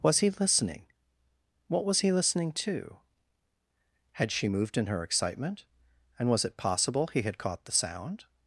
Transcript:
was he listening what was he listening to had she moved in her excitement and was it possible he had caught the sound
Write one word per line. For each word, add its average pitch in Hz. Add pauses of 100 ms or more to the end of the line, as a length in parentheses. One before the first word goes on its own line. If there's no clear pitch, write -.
was 156
he 202
listening 110 (800)
what 180
was 196
he 196
listening 175
to - (1120)
had 110
she -
moved 104
in 110
her 95
excitement 120 (560)
and 123
was 113
it -
possible 123
he 135
had 101
caught -
the -
sound 92 (200)